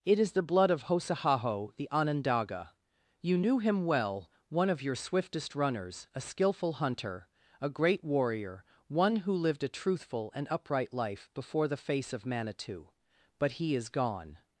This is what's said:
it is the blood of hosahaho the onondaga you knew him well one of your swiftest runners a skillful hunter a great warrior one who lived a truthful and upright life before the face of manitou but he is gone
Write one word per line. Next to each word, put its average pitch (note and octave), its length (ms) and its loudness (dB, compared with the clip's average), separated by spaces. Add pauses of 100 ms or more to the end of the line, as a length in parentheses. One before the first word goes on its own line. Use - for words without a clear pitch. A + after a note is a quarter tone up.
it G3 140 6
is G#3 140 4
the F#3 100 2
blood F3+ 300 6
of D#3 140 0
hosahaho C3 880 0
the C#3+ 160 -6
onondaga C3 800 0 (480)
you F3+ 160 2
knew A#3 220 2
him G#3 260 2
well G#2 460 0 (180)
one E3+ 180 2
of E3 140 0
your C3+ 140 -2
swiftest - 580 -4
runners A#2+ 640 -2
a C3+ 60 -6
skillful F#3 520 0
hunter A#2+ 540 -4 (340)
a C#3+ 80 -2
great E3 340 2
warrior A2+ 600 -2 (240)
one F#3 300 2
who G3 160 -2
lived E3 300 0
a C3+ 60 -2
truthful B2+ 640 -4
and C#3+ 160 -6
upright C#3 420 -2
life A2+ 440 -4
before D3+ 320 0
the C#3 100 -2
face C#3 360 -2
of A#2 120 -8
manitou A2 600 -6 (500)
but C#3+ 160 0
he D#3+ 220 -2
is A#2 140 -4
gone F#2+ 500 -4 (200)